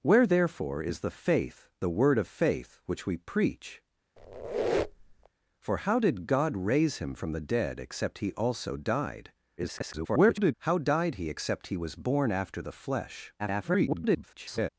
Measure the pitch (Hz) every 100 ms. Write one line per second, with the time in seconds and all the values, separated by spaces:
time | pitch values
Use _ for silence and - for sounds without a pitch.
0 | 127 226 233 180 175 - 69 71 78 -
1 | 101 - - 151 65 - _ _ 92 87
2 | 139 123 90 - 156 73 62 _ - 90
3 | - 85 - 208 202 - - - _ _
4 | _ - - - - - - - - -
5 | - - _ _ _ _ - 98 190 240
6 | 220 104 87 135 156 104 92 143 160 -
7 | 71 65 82 80 76 117 82 64 64 -
8 | 95 - 101 - 117 120 - 71 76 123
9 | 104 55 - _ _ - 87 - - -
10 | 82 110 214 - 196 120 - 175 143 156
11 | 175 117 80 76 - 101 - 90 82 85
12 | 123 143 131 95 95 87 76 - - 131
13 | - - - _ 104 101 - 196 156 87
14 | 220 165 - - - - 101